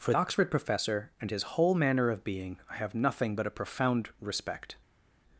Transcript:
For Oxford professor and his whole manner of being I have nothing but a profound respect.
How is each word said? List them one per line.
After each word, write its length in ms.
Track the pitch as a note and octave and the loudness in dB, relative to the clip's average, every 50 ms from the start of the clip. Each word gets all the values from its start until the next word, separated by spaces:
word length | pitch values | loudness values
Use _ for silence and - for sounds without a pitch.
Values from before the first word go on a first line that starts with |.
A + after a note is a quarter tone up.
For 140 | - - A#2+ | 2 4 4
Oxford 380 | D3 F3+ - - - F3+ - | 4 2 2 2 2 2 2
professor 580 | - C#3+ - - A2 G2+ - - A2 G#2 G#2+ - _ _ | 2 -2 0 0 -2 0 0 0 0 -2 -2 -6 _ _
and 120 | A2+ G2+ | -6 -4
his 260 | G#2+ G2 - - - | -4 -4 -4 -4 2
whole 160 | - E3 F3+ F#3 | 2 4 4 4
manner 380 | F3 D3 C3+ C3 C3 B2 A#2+ | 4 4 4 4 4 4 2
of 120 | A2 G2 - | 2 0 -4
being 360 | G#2+ G2 F#2 F#2 F#2 F2+ - - - | -4 -4 -4 -6 -8 -10 -12 -12 -14
I 60 | - | -8
have 180 | A2+ A2 G#2 G#2 | -6 -6 -4 -2
nothing 420 | A2+ B2 C#3 A#2+ - B2 A2 G#2 | 0 0 0 0 0 -2 0 0
but 120 | G#2+ A2 | -2 -2
a 20 | G#2 | -4
profound 600 | - - G2+ - - - C3 B2+ B2 A#2+ G#2+ - - - | -4 -6 -8 -8 -2 0 2 2 2 2 -2 -4 -12 -10
respect. 540 | G2+ G2+ G2 - - F#2+ F2+ - - - - - - _ _ _ _ _ _ _ _ - - | -8 -6 -6 -4 -6 -6 -8 -8 -10 -16 -18 -20 -20 _ _ _ _ _ _ _ _ -20 -20